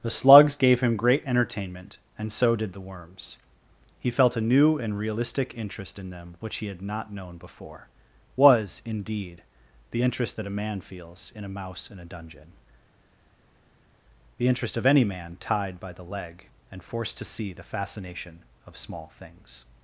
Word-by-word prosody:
The 115 - -3
slugs 140 +4 +9
gave 125 -3 +5
him 120 -3 +1
great 125 +6 +2
entertainment, 100 -7 -3 0.2
and 110 0 -5
so 115 +2 +4
did 110 -4 -5
the 100 - -12
worms. 95 -1 -6 0.6
He - - -2
felt 125 0 +3
a 115 - -1
new 145 +7 +4
and 110 -3 -4
realistic 115 +5 -2
interest 105 -4 -9
in 95 -1 -10
them 85 -1 -14
which 110 -1 -6
he 105 - -6
had 95 -2 -11
not 105 +2 -6
known 90 -3 -11
before; 90 +1 -16 0.4
was, 125 -8 +6
indeed, 105 -5 -6 0.5
the 120 - -2
interest 125 -1 -1
that 110 - -5
a - - -7
man 105 0 -4
feels 90 -1 -12
in 105 - -10
a 100 - -9
mouse 95 -2 -8
in 95 - -14
a 85 - -14
dungeon; 80 -3 -15 1.8
the 125 - +1
interest 125 -2 -1
of - - -2
any 135 -1 +7
man 90 -4 -7
tied 95 -3 -3
by 90 0 -11
the 90 +1 -15
leg 90 -2 -10 0.3
and 95 -1 -12
forced 115 +4 -6
to - - -2
see 105 -4 +2
the - - -15
fascination 90 - -6 0.2
of - - -11
small - - -6
things. - - -12
105 Hz, 175 wpm, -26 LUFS, 90-120 Hz, 1.8 s, slugs